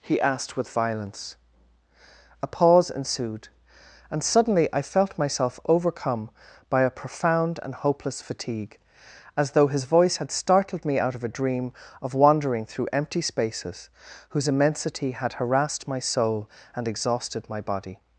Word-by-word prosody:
he - - 0
asked 135 0 -1
with 130 - -3
violence. 110 - -4 1.1
A - - -4
pause 175 +1 +6
ensued, 125 -5 -5 0.6
and 155 -1 -4
suddenly 220 -9 +4
I 140 - +1
felt 195 +7 0
myself 135 -4 -1
overcome 160 -10 +1 0.4
by 130 -1 +3
a 130 - +5
profound 165 +6 -1
and 135 -1 -9
hopeless 140 -1 -2
fatigue, 110 -4 -8 0.6
as 145 -2 +1
though 145 -1 +6
his 140 -2 -2
voice 175 +5 +5
had 150 -3 -7
startled 185 -2 +2
me 140 -3 +1
out 125 - 0
of 125 -1 -10
a - - -1
dream 125 +1 -3 0.3
of 135 0 -6
wandering 140 -5 +5
through 120 +3 -5
empty 150 +5 -1
spaces 110 - -4 0.4
whose 150 -1 -1
immensity 145 0 +1
had 125 -1 -4
harassed 135 +4 0
my 135 -2 -4
soul 110 -4 0 0.3
and 120 -2 -4
exhausted 115 0 -3
my 110 -1 -6
body. 95 -3 -7
135 Hz, 150 wpm, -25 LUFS, 120-150 Hz, 1.1 s, pause